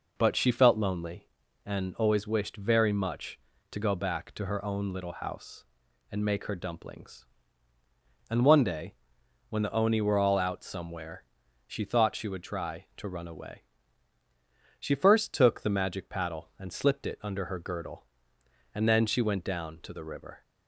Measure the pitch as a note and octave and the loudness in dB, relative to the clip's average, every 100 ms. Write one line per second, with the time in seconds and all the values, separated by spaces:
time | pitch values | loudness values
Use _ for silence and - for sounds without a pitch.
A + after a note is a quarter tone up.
0 | _ _ A2+ - B2+ A#2 B2 G#2+ G2+ F2+ | _ _ 2 4 0 6 6 6 0 0
1 | E2+ F2 _ _ _ _ G#2 G2 F#2+ F2+ | -4 -10 _ _ _ _ -6 -4 -4 0
2 | G#2+ G#2+ G2+ G#2+ G2+ - G2+ A2+ A2 G2+ | 2 2 0 -2 -2 -6 2 4 4 2
3 | F#2+ D2+ - - _ _ _ G#2+ G#2 F#2+ | -2 -4 -12 -16 _ _ _ -4 -2 0
4 | F#2 E2 - - F#2+ G2+ G2+ G2+ G2+ F#2 | -2 -4 -8 -8 -4 -4 -2 -2 -2 -4
5 | F2 - E2+ - - - _ _ _ _ | -8 -8 -8 -8 -14 -20 _ _ _ _
6 | _ G#2 G#2 G2+ - F#2+ F2+ E2+ - - | _ -4 0 -2 -2 -4 -6 -8 -12 -14
7 | - - _ _ _ _ _ _ _ _ | -18 -20 _ _ _ _ _ _ _ _
8 | _ _ _ A#2 C3 D#3 G2+ D#2+ G#2 _ | _ _ _ 4 8 8 6 -2 -8 _
9 | _ _ _ _ _ A2 G#2+ A2+ A2+ A2+ | _ _ _ _ _ -2 0 2 2 2
10 | G#2 G2+ G2+ G2 F#2 F2+ - F#2 E2+ E2+ | 2 2 4 2 0 -4 -8 -8 -6 -8
11 | D#2+ D#2+ _ _ _ _ _ - G#2 A#2+ | -10 -14 _ _ _ _ _ -6 0 4
12 | A2 - G#2+ F#2+ - G2 E2+ E2 - - | 2 2 -6 -6 -6 -4 -4 -8 -14 -10
13 | G2+ F2+ E2+ E2 E2 - _ _ _ _ | -8 -6 -8 -10 -12 -14 _ _ _ _
14 | _ _ _ _ _ _ _ _ - C#3+ | _ _ _ _ _ _ _ _ -4 4
15 | F#3+ G#3+ - - B2 - G#2+ G2 F#2+ F#2+ | 6 4 2 4 4 6 -2 0 -2 -4
16 | - G2 F2 E2 - _ F#2+ - C#3 C#3 | -8 -6 -4 -6 -12 _ -12 0 0 0
17 | F#2 - G#2 G2 F2 F#2 E2+ F2 E2 D2+ | -6 -6 -6 -4 -4 -6 -4 -6 -6 -12
18 | _ _ _ _ _ _ _ G#2 A2 A2+ | _ _ _ _ _ _ _ 0 4 4
19 | A2+ - G#2+ G2 - F2 D#2+ E2+ - E2+ | 2 0 0 0 -2 -4 -6 -10 -14 -12
20 | D#2 D2+ D2+ - _ _ | -10 -10 -12 -18 _ _